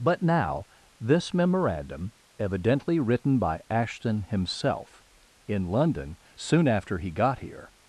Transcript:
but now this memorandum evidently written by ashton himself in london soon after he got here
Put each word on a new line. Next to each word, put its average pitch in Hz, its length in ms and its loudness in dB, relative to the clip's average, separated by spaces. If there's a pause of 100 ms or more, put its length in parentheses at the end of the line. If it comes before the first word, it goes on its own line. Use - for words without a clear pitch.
but 175 200 2
now 160 420 0 (340)
this 143 320 2
memorandum 127 800 0 (280)
evidently 110 600 0
written 127 380 2
by 85 320 0
ashton 113 540 -2
himself - 800 -4 (440)
in 98 200 -2
london 90 500 0 (200)
soon 156 320 2
after 101 300 0
he 90 120 -6
got 117 280 0
here - 340 -16 (140)